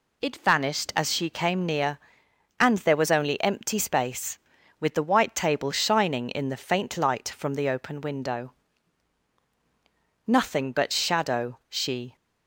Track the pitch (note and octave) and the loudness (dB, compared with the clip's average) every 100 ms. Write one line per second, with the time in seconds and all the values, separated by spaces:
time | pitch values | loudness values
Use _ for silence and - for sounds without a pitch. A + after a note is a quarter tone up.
0 | _ _ C#4 - G3 D#3+ C3+ - - - | _ _ -6 0 2 4 2 -4 -4 -2
1 | D#3 - E3 - E3+ F#3 F3 D3 C#3+ D3 | -2 -2 -4 0 0 0 0 0 -2 -4
2 | _ _ _ _ _ _ B3 G3+ E3 D3+ | _ _ _ _ _ _ 4 4 4 4
3 | D#3 D#3 D3 C#3+ G3+ G3 - G#3+ - C#3+ | 4 4 2 0 0 -2 -4 -4 0 0
4 | B2 B2+ - - _ _ _ _ D#3 - | 0 -6 -10 -12 _ _ _ _ 0 0
5 | D3+ G3+ A3+ - E3 D3 C#3 - - G#3+ | 2 2 2 0 0 0 -2 -2 2 2
6 | F#3+ B2+ A#2+ - C3+ C3+ - F#3 A3 F3 | 2 0 -4 -4 -4 -6 -2 -2 -2 0
7 | C#3+ B2 - - D3 C#3+ C#3 C3 - D3 | 0 0 -6 -6 -4 -2 -2 -2 -6 -8
8 | D3 C#3 C3 A#2+ B2+ _ _ _ _ _ | -6 -6 -6 -6 -8 _ _ _ _ _
9 | _ _ _ _ _ _ _ _ _ _ | _ _ _ _ _ _ _ _ _ _
10 | _ _ - B3 - D3 C3+ B2+ - - | _ _ 2 2 2 -2 -2 -2 0 -2
11 | - E3+ C#3+ A#2+ A#2+ A#2+ _ - - B2 | 0 0 0 -2 -2 -8 _ -6 -4 -4
12 | B2 _ _ _ | -8 _ _ _